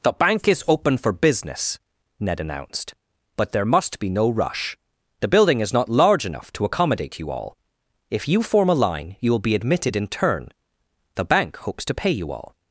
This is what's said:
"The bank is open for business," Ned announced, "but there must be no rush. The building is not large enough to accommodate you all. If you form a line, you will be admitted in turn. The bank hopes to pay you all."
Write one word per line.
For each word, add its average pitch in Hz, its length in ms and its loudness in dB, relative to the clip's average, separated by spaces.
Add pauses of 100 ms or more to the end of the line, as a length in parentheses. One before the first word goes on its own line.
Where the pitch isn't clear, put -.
"The 123 100 4
bank 196 340 2
is 196 200 2
open 156 300 2
for 113 140 0
business," 92 640 0 (420)
Ned 92 200 -2
announced, 73 540 -10 (420)
"but 107 160 -2
there 104 140 0
must 151 340 0
be 101 80 -4
no 107 220 2
rush. - 480 -4 (420)
The - 80 -2
building 175 320 4
is 104 140 -2
not 120 160 2
large 160 340 4
enough 76 300 -10
to - 100 -2
accommodate 113 540 -2
you 76 120 -8
all. 60 280 -10 (520)
If 107 180 -4
you 196 140 2
form 202 280 2
a 175 40 4
line, 90 460 -2
you 117 120 2
will 117 80 2
be 107 160 0
admitted 117 400 0
in 101 120 0
turn. 92 440 -2 (640)
The 92 80 -2
bank 151 340 0
hopes - 280 -8
to 131 80 -4
pay 190 180 -2
you 87 220 -4
all." - 260 -12 (140)